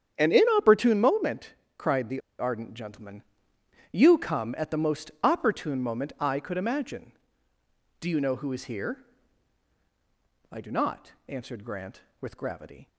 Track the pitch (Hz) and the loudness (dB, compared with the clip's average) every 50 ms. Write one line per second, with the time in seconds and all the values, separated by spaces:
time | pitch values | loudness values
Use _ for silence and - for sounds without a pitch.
0 | _ _ _ - 147 160 180 277 440 480 440 427 - 220 214 208 - 240 220 202 | _ _ _ 2 2 6 6 6 6 6 4 6 8 8 8 8 6 4 4 6
1 | 214 269 403 440 392 147 113 - - - - _ _ _ _ - - 165 139 135 | 4 4 4 4 0 -2 -4 -6 -10 -20 -20 _ _ _ _ -4 -2 0 0 0
2 | 120 107 131 131 _ _ _ - 127 127 123 107 113 101 110 113 113 107 104 - | -2 -4 -8 -10 _ _ _ -4 -4 -4 -2 -4 -8 -12 -12 -12 -12 -12 -12 -14
3 | 107 101 98 101 - _ _ _ _ _ _ _ _ _ _ _ - _ - 165 | -16 -16 -16 -16 -20 _ _ _ _ _ _ _ _ _ _ _ -18 _ 2 6
4 | 247 339 349 339 - - 165 127 110 113 127 - 156 - 160 156 156 156 151 - | 8 8 8 6 2 -4 -4 -2 -2 -4 -4 -6 -4 -4 -2 0 0 0 0 -2
5 | - - _ _ - 254 330 - - 226 - - - 160 139 131 127 120 113 117 | -8 -18 _ _ 2 2 2 2 0 0 0 0 -6 -4 -4 -2 -4 -4 -4 -4
6 | 139 151 - _ 151 143 131 143 139 - 180 180 185 226 262 294 262 - - 95 | -6 -8 -6 _ -4 -2 -2 -4 -6 -6 -6 -4 -4 -4 -4 -6 -6 -8 -12 -14
7 | - - _ _ _ _ _ _ _ _ _ _ _ _ _ _ _ _ _ _ | -14 -18 _ _ _ _ _ _ _ _ _ _ _ _ _ _ _ _ _ _
8 | - 180 165 151 139 135 131 - 147 139 131 123 - - 117 101 104 165 277 - | -6 -2 -2 0 0 0 -2 -2 -4 -6 -6 -6 -6 -8 -6 -6 -4 -6 -6 -8
9 | - _ _ _ _ _ _ _ _ _ _ _ _ _ _ _ _ _ _ _ | -14 _ _ _ _ _ _ _ _ _ _ _ _ _ _ _ _ _ _ _
10 | _ _ _ _ _ _ _ _ _ _ - 113 - - 117 - - - - - | _ _ _ _ _ _ _ _ _ _ -14 -14 -10 -6 -4 -2 -2 -2 -4 -8
11 | - - - _ _ - 139 127 120 - 127 104 101 120 104 95 95 98 - - | -18 -20 -20 _ _ -10 -10 -10 -8 -10 -12 -12 -8 -8 -8 -8 -8 -10 -14 -18
12 | _ _ _ _ - 120 - - 143 123 85 - - 78 73 67 - _ _ | _ _ _ _ -12 -12 -10 -8 -8 -8 -8 -8 -14 -18 -18 -20 -20 _ _